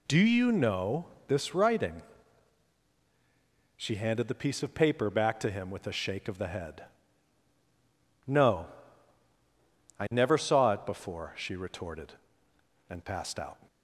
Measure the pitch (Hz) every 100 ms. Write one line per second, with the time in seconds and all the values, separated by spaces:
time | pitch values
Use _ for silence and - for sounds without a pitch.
0 | - 151 220 240 247 220 117 92 95 143
1 | - - - 139 - 175 220 226 92 80
2 | - - _ _ _ _ _ _ _ _
3 | _ _ _ _ _ _ _ _ - 104
4 | 110 113 113 123 143 - - - 160 147
5 | 107 104 110 - 113 98 92 95 104 -
6 | - 98 - 95 95 92 80 78 - _
7 | _ _ _ _ _ _ _ _ _ _
8 | _ _ - 143 131 90 82 - - -
9 | _ _ _ _ _ _ _ _ _ -
10 | 104 120 127 151 - 143 120 101 - 92
11 | - 85 82 - - 90 92 - 87 80
12 | 73 - _ _ _ _ _ _ _ 90
13 | - 92 - - 69 - - _